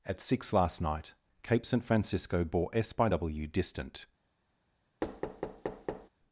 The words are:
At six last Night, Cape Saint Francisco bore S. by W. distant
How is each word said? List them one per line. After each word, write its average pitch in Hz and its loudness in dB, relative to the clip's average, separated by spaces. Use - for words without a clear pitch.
At - -4
six - 0
last 90 4
Night, 80 -2
Cape 120 2
Saint 117 2
Francisco 98 2
bore 85 0
S. 113 0
by 117 2
W. 80 0
distant - -4